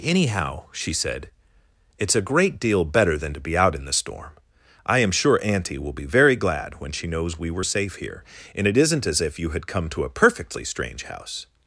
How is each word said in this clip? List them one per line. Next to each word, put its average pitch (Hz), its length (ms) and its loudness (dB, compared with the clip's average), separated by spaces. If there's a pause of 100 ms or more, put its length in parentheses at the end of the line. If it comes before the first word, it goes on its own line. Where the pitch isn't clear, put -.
"Anyhow," 107 680 0
she - 220 -6
said, - 360 -4 (680)
"it's 104 160 0
a 113 60 4
great 151 380 2
deal 101 260 2
better 78 340 4
than 73 160 -6
to 69 40 -12
be 80 160 -4
out 90 200 4
in 67 100 -10
the 69 80 -4
storm. - 380 -4 (540)
I 123 140 2
am 107 120 4
sure 123 320 4
auntie 101 340 -2
will 71 160 -6
be 71 120 -8
very 127 320 6
glad 87 420 -2
when 71 140 -10
she - 120 -8
knows 82 320 -2
we 82 140 -6
were 90 140 -4
safe 98 320 -2
here, 50 280 -12 (300)
and 101 140 2
it 101 100 4
isn't 156 300 4
as 78 120 0
if 80 200 -2
you 82 100 -2
had 80 160 -4
come 82 240 -2
to 78 140 -4
a - 60 -4
perfectly - 540 2
strange - 400 -8
house. - 440 -12 (180)